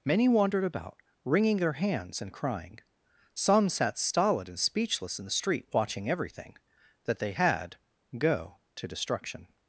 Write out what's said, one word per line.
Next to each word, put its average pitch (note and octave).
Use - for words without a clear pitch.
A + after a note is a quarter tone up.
Many G3+
wandered G3
about B2
wringing G#3
their F3
hands C3
and G2
crying; F#2
some G3+
sat -
stolid F3
and F2+
speechless -
in G2
the G2
street -
watching G#2+
everything -
that -
they G#2
had F#2
go A#2
to -
destruction. E2+